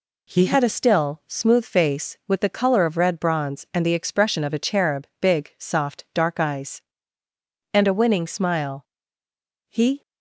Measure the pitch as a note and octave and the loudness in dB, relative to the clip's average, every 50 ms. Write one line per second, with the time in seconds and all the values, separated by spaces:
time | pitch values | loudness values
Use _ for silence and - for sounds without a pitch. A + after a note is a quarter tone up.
0 | _ _ _ _ _ _ - F3 F#3 - C#4 C#4 B3 A3+ - - - A#3+ G#3+ E3 | _ _ _ _ _ _ 2 2 2 4 4 2 2 0 -2 0 2 2 4 4
1 | D3 C#3+ D3 _ _ _ - - - A3+ A#3 B3 A3+ - - F#3 E3 D3 C#3 D3 | 2 -2 -6 _ _ _ -12 -2 2 4 4 4 2 0 0 2 2 2 0 -4
2 | - - - _ _ - F#3+ F#3 - F#3+ - - B3 B3+ C4 G#3 F3 D#3+ D#3+ E3+ | -6 -12 -14 _ _ -2 -2 0 0 -4 -2 -2 0 2 2 2 2 0 0 0
3 | F3 F3+ F3 D#3+ - E3 D#3+ D#3 D3 C#3 C#3 - - _ - F3 E3 E3 E3+ E3 | 0 0 0 -2 -2 -2 0 0 -2 -4 -6 -10 -12 _ -4 -2 0 0 0 -2
4 | - - _ G3+ G#3 G#3+ - E3 D3+ C#3+ D3+ D3 - - - G3+ F#3 D#3+ C#3+ C#3 | -4 -4 _ 0 0 0 0 -4 -4 -4 -4 -4 -6 -2 -2 0 0 0 -2 -4
5 | C#3 _ _ _ - F#3+ F3 D3+ C#3+ - _ _ - - - D#3+ D3 C#3+ - - | -8 _ _ _ 0 2 2 0 -2 -8 _ _ -10 -4 -2 -2 -2 -4 -8 -12
6 | - _ _ E3+ E3 E3+ _ - E3 D3+ C#3+ C#3 C#3 - - - _ _ _ _ | -20 _ _ -2 -2 0 _ -2 -2 -2 -2 -6 -8 -12 -14 -18 _ _ _ _
7 | _ _ _ _ _ _ _ _ _ _ _ _ _ _ - G#3 G3+ G3 F#3+ G3 | _ _ _ _ _ _ _ _ _ _ _ _ _ _ 0 2 2 4 2 2
8 | A3+ A#3+ G#3+ F3+ E3 D#3+ - - F#3+ F3+ F3 D#3+ D3 C#3 C#3 C3 _ _ _ _ | 2 2 2 0 -2 -6 -4 -4 -2 -2 0 -2 -2 -4 -8 -10 _ _ _ _
9 | _ _ _ _ _ _ _ _ _ _ _ _ _ _ _ A3 A#3 B3+ C#4 C#4+ | _ _ _ _ _ _ _ _ _ _ _ _ _ _ _ 0 2 2 0 -2
10 | _ _ _ _ | _ _ _ _